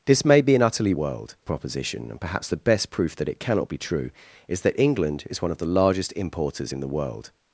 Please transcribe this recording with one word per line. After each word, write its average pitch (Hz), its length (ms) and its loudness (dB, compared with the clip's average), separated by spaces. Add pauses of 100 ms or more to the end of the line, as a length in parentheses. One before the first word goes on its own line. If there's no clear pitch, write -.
This 135 180 4
may 147 160 8
be 135 140 4
an 123 80 4
utterly 107 320 2
world 69 480 -4
proposition, 65 720 -6
and 55 80 -12
perhaps - 300 -6
the 82 80 -2
best - 340 0
proof 85 240 -2
that 73 140 -2
it - 100 -6
cannot 107 300 -2
be 73 80 -6
true, 67 340 -4 (380)
is 90 140 -4
that 101 160 2
England 98 500 0
is - 120 -8
one 85 100 -2
of 78 80 -6
the 82 60 -4
largest 92 480 2
importers 82 600 -4
in 67 100 -8
the 69 60 -6
world. 67 440 -6 (220)